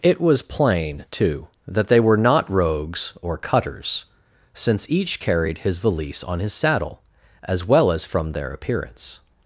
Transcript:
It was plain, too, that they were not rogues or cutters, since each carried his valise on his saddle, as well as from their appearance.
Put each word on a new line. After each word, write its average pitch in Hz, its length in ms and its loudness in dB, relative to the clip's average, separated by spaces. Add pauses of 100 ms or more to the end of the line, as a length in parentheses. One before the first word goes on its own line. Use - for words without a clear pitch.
It 170 160 4
was 156 220 4
plain, 85 720 0
too, 78 360 0 (200)
that 101 200 -2
they 120 120 6
were 110 180 6
not 123 320 4
rogues 80 720 -2
or 85 160 -4
cutters, - 680 -4 (480)
since - 360 -2
each 180 300 -2
carried 82 420 -2
his 90 200 -2
valise 80 440 -2
on 87 160 -6
his 104 140 -4
saddle, 139 480 -2 (420)
as 90 240 -4
well 127 240 4
as 80 140 -2
from 80 280 -4
their 69 200 -6
appearance. - 680 -8 (240)